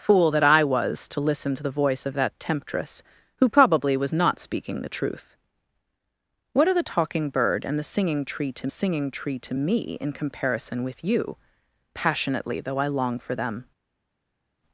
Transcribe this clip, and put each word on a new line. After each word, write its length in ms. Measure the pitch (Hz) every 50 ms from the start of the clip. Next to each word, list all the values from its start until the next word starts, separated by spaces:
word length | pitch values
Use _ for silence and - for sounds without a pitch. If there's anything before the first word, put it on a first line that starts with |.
Fool 300 | - - 208 185 175 156
that 120 | 147 151 147
I 200 | 143 151 156 151
was 440 | 139 131 120 110 104 - - - -
to 120 | - 147
listen 320 | 143 151 147 - - 143 135
to 100 | 131 147
the 60 | 139
voice 380 | 131 147 143 139 131 127 -
of 80 | 139 131
that 220 | 143 131 113 _ _
temptress, 640 | - - 160 147 - - - - - - - - _ _ _ _ _ _ _
who 120 | _ 262
probably 480 | 240 - 285 269 202 170 - - 139 135
was 160 | 131 139 135
not 280 | - 165 180 147 - -
speaking 420 | - - 110 104 - - 104 -
the 80 | - -
truth. 460 | - - 139 - - - - _ _ _ _ _ _ _ _ _ _ _ _ _ _ _ _ _ _ _ _ _ _ _ _ _ _
What 140 | 247 311
are 60 | 359 359
the 80 | 349
Talking 480 | - - - 185 160 - - 160 156
Bird 380 | 143 - 139 120 101 87 101 -
and 120 | - 147
the 60 | 151 151
Singing 400 | - - 208 196 170 151 147 139
Tree 300 | - - - 151 135 123
to 140 | - - 139
Singing 420 | - - 202 190 170 147 143 135
Tree 300 | - - - 147 135 123
to 140 | - - 131
me 440 | 139 139 165 226 214 - - 82 -
in 120 | - 147
comparison 720 | 139 - 156 139 - - - 131 123 113 - - - 123 123
with 200 | 131 123 - -
you, 340 | 180 240 190 - - - _ _ _ _ _ _ _ _ _ _ _ _
passionately 680 | - - 165 147 - - 143 135 117 - - - 82
though 180 | - 135 135
I 80 | 135 139
long 320 | 147 143 139 127 123 120
for 160 | 120 - - 131
them!" 320 | 123 120 120 107 123 127 _ _ _ _ _ _ _ _ _ _ _ _ _ _ _ _ _ _ _ _ _